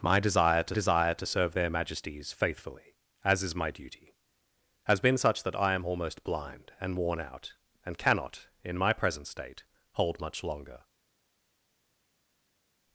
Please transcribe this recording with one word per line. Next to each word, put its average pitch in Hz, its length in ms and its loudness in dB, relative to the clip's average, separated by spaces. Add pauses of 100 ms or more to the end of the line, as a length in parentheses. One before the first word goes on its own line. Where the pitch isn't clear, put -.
My 90 160 6
desire 87 440 6
to - 120 -4
desire 85 440 4
to - 120 -6
serve 87 280 0
their 87 160 0
Majesties 80 640 -6
faithfully, - 600 -6 (280)
as 98 180 4
is 87 140 -4
my 80 140 0
duty, - 440 -14 (720)
has 101 160 2
been 127 160 4
such 123 280 2
that 92 120 -4
I 95 180 2
am 92 120 -2
almost 87 380 -4
blind 78 560 -6
and 92 180 -4
worn 85 220 -2
out, 67 340 -12 (320)
and 87 120 -8
cannot, 95 500 0 (140)
in 90 160 -6
my 95 140 2
present 78 360 -4
state, - 360 -12 (300)
hold 85 260 0
much 80 240 -6
longer." 73 400 -8 (2000)